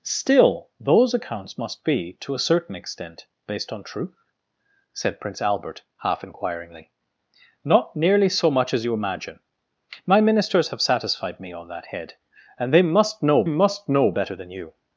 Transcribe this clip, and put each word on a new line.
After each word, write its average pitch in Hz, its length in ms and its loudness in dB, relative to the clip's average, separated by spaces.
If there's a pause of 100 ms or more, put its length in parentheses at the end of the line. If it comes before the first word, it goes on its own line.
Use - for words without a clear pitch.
"Still 165 640 4 (100)
those 196 340 4
accounts 104 460 -8
must 113 240 -8
be, 92 380 -2
to - 120 -6
a 127 80 -6
certain 165 340 0
extent, 85 520 -14 (180)
based - 260 -8
on 101 120 -10
truth?" - 340 -8 (760)
said - 260 -4
Prince 101 240 -8
Albert, 101 400 -4 (140)
half - 260 -4
inquiringly. 85 640 -10 (760)
"Not 196 320 2
nearly 190 320 4
so 175 220 2
much 131 240 0
as 117 100 0
you 117 120 -2
imagine. 92 460 -6 (680)
My 190 120 6
Ministers 214 500 2
have 123 120 -8
satisfied 107 580 -2
me 90 140 -12
on 85 140 -12
that 85 260 -12
head; 85 220 -10 (420)
and 127 160 -2
they 170 80 8
must 190 400 0
know 147 240 4
must 170 420 -2
know 139 240 2
better 95 260 -4
than 90 140 -14
you. 90 240 -12 (220)